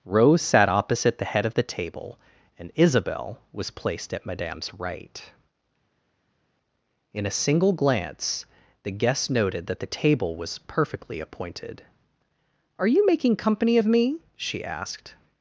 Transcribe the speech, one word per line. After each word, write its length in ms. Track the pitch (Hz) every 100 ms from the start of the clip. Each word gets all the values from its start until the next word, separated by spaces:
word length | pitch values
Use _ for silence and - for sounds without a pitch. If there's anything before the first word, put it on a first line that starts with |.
Rose 360 | - 104 123 165
sat 280 | - 113 98
opposite 500 | 98 - 120 120 -
the 60 |
head 200 | - 107
of 80 | 110
the 100 | 120
table 540 | - - 85 82 85 - _ _ _ -
and 140 | 85
Isabel 640 | - 170 123 90 - 62 113 _
was 180 | 104 95
placed 420 | - 104 82 -
at 120 | 90
Madame's 460 | - 87 85 80 78 101
right. 460 | 90 85 - - - _ _ _ _ _ _ _ _ _ _ _ _ _ _ _ _ _ _
In 140 | 104 101
a 40 |
single 420 | - - 160 190
glance, 760 | 175 139 117 82 - - - - _ _ _
the 80 | 104
guest 380 | 101 117 135 -
noted 360 | 127 98 87 82
that 140 | 92
the 60 | -
table 500 | - 151 147 87 82
was 220 | 85 -
perfectly 600 | - - 151 - - 78
appointed. 640 | 78 - 90 - - - - _ _ _ _ _ _ _ _ -
"Are 100 | 196
you 180 | 311 415
making 300 | 330 254 208
company 420 | 220 214 233 233
of 100 | 214
me?" 380 | 233 240 320 _ _
she 280 | - 92
asked. 500 | 85 80 - - - - _ _